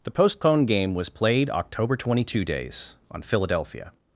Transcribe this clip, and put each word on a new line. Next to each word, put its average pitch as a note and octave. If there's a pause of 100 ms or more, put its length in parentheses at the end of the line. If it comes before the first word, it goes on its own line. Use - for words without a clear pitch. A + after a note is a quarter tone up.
The -
postponed D#3
game F#2+
was F2+
played B2
October A2+
twenty A#2+
two G2+
days, C#2+ (160)
on D#2+
Philadelphia. F2 (240)